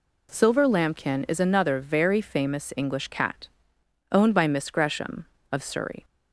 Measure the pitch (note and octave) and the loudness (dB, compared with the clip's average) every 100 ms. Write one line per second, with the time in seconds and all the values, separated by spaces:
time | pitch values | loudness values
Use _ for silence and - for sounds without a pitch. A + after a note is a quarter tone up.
0 | _ _ _ - A3+ A#3+ C#4+ F#3+ D#3+ D#3+ | _ _ _ 2 4 6 4 4 2 -2
1 | D3 C3+ - D#3+ F#3 G3 D#3+ C3+ C#3+ D3+ | -4 -4 -2 0 2 2 2 -2 0 0
2 | F3 G#3 - D3+ C#3 C#3+ - - C#3 C3+ | 2 0 -2 -4 -2 -4 -8 -6 -4 -4
3 | - - C3 - - _ _ _ _ _ | -8 -4 -4 -4 -18 _ _ _ _ _
4 | _ G3 A3 F#3+ D#3 C#3 - - D3+ - | _ 4 4 4 2 0 -2 -2 -2 -2
5 | - - - _ _ C#3 - - - - | -8 -10 -16 _ _ -8 -6 -8 -8 -10
6 | _ _ _ | _ _ _